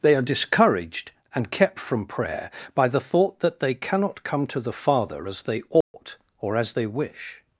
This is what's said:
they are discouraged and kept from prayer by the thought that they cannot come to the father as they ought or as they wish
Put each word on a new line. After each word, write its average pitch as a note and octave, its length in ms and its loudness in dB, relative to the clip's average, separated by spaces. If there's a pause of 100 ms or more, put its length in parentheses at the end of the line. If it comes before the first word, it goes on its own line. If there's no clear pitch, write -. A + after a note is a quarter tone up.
they D3+ 140 6
are C3 80 0
discouraged B2 880 2 (240)
and A#2 160 -4
kept - 280 2
from G#2+ 280 -4
prayer - 440 -6 (220)
by C3 140 4
the B2+ 120 2
thought F#3+ 400 2
that E3+ 200 0
they C3+ 140 0
cannot F#3+ 520 -2
come C#3+ 240 -2
to C3+ 120 -4
the A2+ 120 -6
father G2+ 560 0
as G2 160 -8
they A2+ 280 -4
ought - 460 -2 (240)
or G#2+ 160 -4
as A2+ 180 -2
they A#2 140 -2
wish - 560 -10 (180)